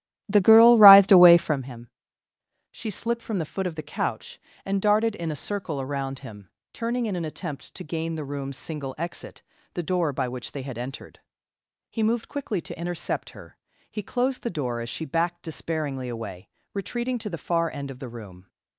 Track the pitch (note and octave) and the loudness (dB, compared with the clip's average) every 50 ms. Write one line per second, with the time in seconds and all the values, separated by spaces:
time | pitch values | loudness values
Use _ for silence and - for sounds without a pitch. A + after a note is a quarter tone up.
0 | _ _ _ _ _ - F#3+ G#3 F#3+ - A3 A3+ A3+ A#3+ A#3+ A3 G#3+ G3 G3 G3+ | _ _ _ _ _ 0 0 2 6 8 8 8 8 8 8 10 10 12 12 10
1 | G3 - G3 F3+ F3+ F3 E3+ E3+ - - D3+ C3+ B2 C3+ B2 A#2 A#2+ _ _ _ | 10 8 8 8 10 10 8 8 4 -2 -4 -4 -4 -10 -10 -12 -14 _ _ _
2 | _ _ _ _ _ _ _ _ _ _ _ _ _ _ _ - - A3 F#3+ - | _ _ _ _ _ _ _ _ _ _ _ _ _ _ _ -8 -8 -6 -6 -4
3 | - A3+ A#3 A#3 - - G#3+ F#3 D#3 - - G3 F#3 F3+ D#3+ D#3+ D3+ - - G#3 | -2 -2 -2 -2 -2 -4 -2 -2 -2 -2 -4 -4 -4 -2 -4 -6 -10 -8 -4 -2
4 | F#3+ C3+ A2 - - - - _ _ _ - - _ - G3 G3 F#3+ G#3 G#3 A3 | -2 -2 -2 -4 -12 -16 -16 _ _ _ -20 -14 _ -4 -2 0 2 2 2 2
5 | A3 A3+ G#3+ G3 E3+ D#3+ D3+ - - - G#3 G3+ G3+ - D3+ C#3 C3 C3+ C#3+ C#3 | 2 -2 -2 -2 -4 -4 -4 -4 -4 -6 -6 -6 _ -4 -4 -4 -4 -4 -4 -4
6 | C3+ C3+ C3+ - - A#2+ G#2 G#2 G2 _ _ _ _ _ - - A#3 A#3 A#3+ B3+ | -4 -4 -6 -8 -10 -10 -10 -12 -14 _ _ _ _ _ -10 -6 -4 -4 -2 -2
7 | A#3+ A3 F#3+ F3 E3 D#3 - - - D#3+ C#3+ C3+ - - _ - F3 D3 E3+ D#3+ | -2 -2 -2 -4 -4 -6 -6 -6 -6 -6 -6 -8 -12 -18 _ -14 -8 -6 -4 -4
8 | E3 E3 E3 D#3+ D3 C3+ C#3+ C#3+ C3+ C#3 C#3 - - - D#3+ D3+ C#3 C3+ B2+ - | -4 -4 -4 -4 -6 -6 -6 -6 -6 -6 -8 -10 -8 -8 -6 -6 -6 -8 -6 -6
9 | E3 E3+ - - - G2+ - - _ _ _ _ _ _ _ - D#3 - F#3 F3+ | -6 -6 -6 -12 -14 -14 -14 -16 _ _ _ _ _ _ _ -8 -4 -2 0 0
10 | E3+ D3 C#3 C#3+ C3 B2 B2 B2 - - - C#3+ C3 C#3 A#2+ A2+ B2 C3+ C3 - | 0 0 0 -2 -4 -4 -4 -8 -8 -8 -8 -8 -8 -6 -6 -6 -6 -6 -8 -10
11 | G#2+ E2 - - _ _ _ _ _ _ _ _ _ _ _ _ _ _ _ A3+ | -14 -16 -18 -20 _ _ _ _ _ _ _ _ _ _ _ _ _ _ _ 0
12 | G#3+ A3 A#3 A#3 - _ - C#4+ - - G#3+ F3 - - F#3 - E3+ F3 F3 - | 0 0 0 -2 -4 _ -8 -8 -6 -4 -4 -4 -4 -6 -8 -6 -4 -6 -6 -6
13 | - - D#3+ C#3+ _ - - G#2 E2+ E2+ _ _ _ _ _ _ _ _ _ G#3+ | -4 -4 -4 -4 _ -12 -14 -14 -14 -16 _ _ _ _ _ _ _ _ _ -8
14 | G3+ - - A#3+ B3 C4+ C4 - - A#3 E3+ D#3 C3+ B2 A#2+ A#2 A#2 A#2 - - | -8 -6 -2 -2 0 0 -2 -4 -6 -6 -4 -2 -4 -2 -2 -4 -6 -6 -6 -8
15 | D#3+ C3+ - E3 E3+ F3 _ _ - E3 D3+ - - - D#3+ D#3+ D#3 C#3+ C3+ C3 | -8 -4 0 -2 -2 -2 _ _ -10 -10 -10 -8 -6 -4 -2 -2 -2 -4 -4 -6
16 | B2+ B2 A#2+ A2+ A2+ G2+ F#2 F2+ F#2+ _ _ _ _ _ _ G3+ F#3+ - - A#3+ | -6 -6 -6 -6 -6 -8 -8 -10 -16 _ _ _ _ _ _ -8 -8 -4 -6 -4
17 | A#3+ B3+ B3+ A3+ - G#3 E3 D#3 - - F3 E3 E3+ D#3+ - C#3+ C#3 C3 C3 B2+ | -2 -2 -4 -4 -4 -6 -8 -8 -4 -2 -2 0 0 -2 -4 -6 -6 -6 -8 -8
18 | C3+ A#2+ A#2 A#2 G#2+ G2 F2+ F2+ F2+ _ _ _ _ _ _ | -8 -8 -8 -10 -10 -10 -12 -16 -18 _ _ _ _ _ _